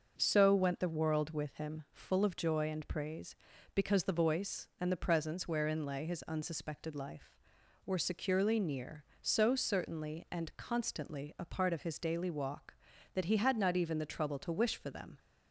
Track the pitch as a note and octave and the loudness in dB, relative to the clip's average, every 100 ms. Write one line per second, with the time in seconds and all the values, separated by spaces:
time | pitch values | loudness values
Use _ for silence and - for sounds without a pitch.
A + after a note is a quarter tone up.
0 | _ - - G#3 G3 G3 F#3 E3+ F3 D#3+ | _ -4 2 6 8 8 4 2 -2 2
1 | D#3+ D3+ D#3 D3+ C#3 - D3+ D#3 - - | 2 2 2 -2 -4 -4 -6 -6 -12 -20
2 | - F#3 G3+ E3+ E3 D#3 D3+ D#3 - D#3+ | 0 2 2 2 0 2 0 -2 -4 -4
3 | D3+ D#3+ F3 - - - - - - G3+ | -4 -6 -12 -16 -20 -20 -2 -2 2 2
4 | F3+ E3+ D#3+ D#3+ G3+ - - _ F3+ F3+ | 2 2 2 2 -2 -8 -12 _ -2 0
5 | - D#3+ D3+ F3 - D#3 D3+ D#3 C#3+ C#3 | 2 2 2 -6 -2 0 0 0 -2 -4
6 | D#3+ F3 - D#3 D3+ E3 - D3 D#3+ D3 | -4 -6 -4 -4 -4 -6 -8 -8 -8 -6
7 | C#3 D3+ - _ - _ _ _ - F#3 | -6 -10 -16 _ -20 _ _ _ -4 -2
8 | - F3 - F#3 G#3 A3+ F3+ C3+ - D3 | -2 -4 0 2 4 2 2 -2 -6 -12
9 | - - - - A3 C4 - F#3+ - E3 | -16 -10 -2 2 4 2 0 0 0 -4
10 | D3+ D#3 - E3+ E3 - - A#3+ - - | -4 -6 -6 -4 -4 -8 -4 -2 -2 -6
11 | - D3 D3 - F3 - F#3 E3 E3+ - | -8 -8 -8 -10 -8 0 0 0 -4 -4
12 | E3 E3+ F3+ D3+ C3+ D3+ - - - - | -2 -2 -2 -2 -4 -4 -14 -20 -20 -20
13 | - - E3+ G#3+ A#3+ A#3 F#3+ F3+ D#3+ D#3+ | -6 -4 2 4 4 4 2 2 0 0
14 | D#3 - D3 C#3 - E3 A#3 - C#3+ - | -2 -2 -2 -2 -2 0 0 -2 -8 -10
15 | - C#3 _ _ _ | -14 -16 _ _ _